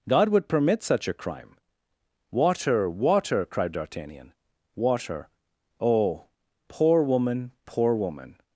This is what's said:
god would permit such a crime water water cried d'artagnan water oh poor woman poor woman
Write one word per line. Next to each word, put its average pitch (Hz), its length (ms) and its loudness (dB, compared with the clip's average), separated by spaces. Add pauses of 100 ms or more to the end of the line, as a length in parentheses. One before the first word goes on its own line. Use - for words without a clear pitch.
god 180 200 4
would 208 180 2
permit 160 360 2
such - 240 -2
a 92 60 -4
crime 64 440 -10 (720)
water 123 580 2
water 113 560 0
cried 90 260 -2
d'artagnan 76 640 -10 (420)
water 107 540 -2 (500)
oh 110 460 2 (420)
poor 165 360 2
woman 123 480 -2 (140)
poor 117 300 0
woman 78 460 -8 (140)